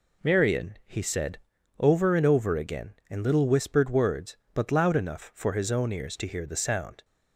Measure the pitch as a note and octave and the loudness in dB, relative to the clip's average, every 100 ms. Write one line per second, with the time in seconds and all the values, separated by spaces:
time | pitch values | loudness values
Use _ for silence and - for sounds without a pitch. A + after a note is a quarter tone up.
0 | _ _ C#3+ F#3 C3 C#2+ F2 G2+ _ A2 | _ _ 0 4 4 2 -4 -14 _ -8
1 | - - C#2+ - _ _ _ - C#3 E3 | -4 -4 -4 -8 _ _ _ 0 2 4
2 | F#3 F3 D3 C#3+ G#2+ D#2+ D#2+ D2 A#1 - | 2 2 4 4 2 -4 -4 -8 -10 -18
3 | _ G2+ G#2+ D3+ C3+ C#3 - D3 C3 B2+ | _ -4 0 2 4 2 2 2 2 2
4 | A#2 C#2+ F2+ - _ - A#2 D3 F3 D#3 | 0 -2 -10 -20 _ -4 0 2 2 0
5 | F2+ D#2 - - G#2+ G2+ G2 A#2+ A#2+ F#2 | -2 -8 -14 -4 -2 -2 -2 -2 -2 -4
6 | C#2+ - F#2 F2+ D#2+ D#2+ - G#2 D2+ - | -8 -8 -8 -6 -6 -6 -2 -4 -6 -18
7 | _ _ _ | _ _ _